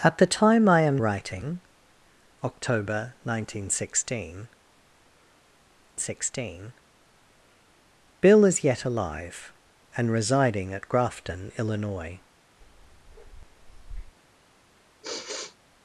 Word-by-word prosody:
At 165 0 +5
the 190 - +8
time 220 +3 +5
I 170 -3 +8
am 145 -3 +3
writing, 110 - -4 0.8
(October, 110 +1 -4
nineteen 110 -4 -6
sixteen 95 +8 -2 1.5
sixteen,) 100 +8 -6 1.5
Bill 210 +3 +9
is 185 -2 +4
yet 130 -6 +1
alive, 90 - -6 0.4
and 120 -2 0
residing 115 -4 +1
at 100 - -11
Grafton, 110 -6 -3
Illinois. 100 -6 -6
115 Hz, 70 wpm, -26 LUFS, 100-140 Hz, 1.5 s, Bill